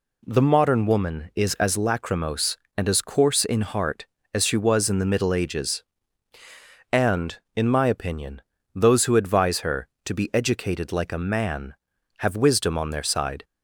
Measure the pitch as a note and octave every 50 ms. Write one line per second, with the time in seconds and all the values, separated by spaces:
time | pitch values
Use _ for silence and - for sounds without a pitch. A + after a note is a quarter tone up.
0 | _ _ _ _ _ - A2 B2 C3 D3 D3 D3+ D3+ C#3+ C3 A#2 G#2+ G#2 A2+ G#2+
1 | F#2+ E2+ D#2+ D#2 D#2 F2+ _ - G#2 G2 - - - G2 F#2 G#2 G#2 A2+ A2+ A#2+
2 | - - F#2+ E2+ D#2+ D#2 D2 C#2+ - - - _ _ _ _ - F#2+ G2 G2 -
3 | - - - - C#3 C#3+ C#3+ - - - A#2+ A2 G#2+ - - G#2+ F2+ D#2 - -
4 | - _ _ _ _ _ - G#2 - - - A2 G2+ A2+ A2 A2 G2+ G#2 G2 F#2
5 | F#2+ F#2+ G2+ G2 G2 F2+ F#2 F2+ F2 D#2 - D#2 C2+ - - - _ _ _ _
6 | _ _ _ _ _ _ _ - - - - - - - - _ _ _ - B2+
7 | B2+ A#2 G2 F2 E2+ E2 - - _ _ _ A2 A2+ A#2 B2+ C3 C3+ B2+ A2 -
8 | - F#2 E2 D#2 C#2+ C2+ C2+ C#2 _ _ _ _ _ _ _ F#2+ G#2 A#2 B2 A#2+
9 | - - A#2+ A2+ G2+ F2+ G#2 G2 F#2 F2+ F2 - - E2 C#2+ C2+ C2+ _ _ _
10 | _ - F2+ F#2 G2+ - - A#2 B2 B2+ A#2+ - - G2+ F2+ E2 E2+ - F2+ F2
11 | E2+ - F2 E2+ F2 F#2+ G#2+ A2+ A2+ F#2 D2+ C#2+ C#2 C2+ - _ _ _ _ _
12 | _ _ _ - - G#2 F#2 G#2+ B2+ D3 B2+ - - F2 E2 D#2+ D#2+ D2+ D2+ D2+
13 | D2 - - - C#2+ C#2 C#2 C#2+ - _ _ _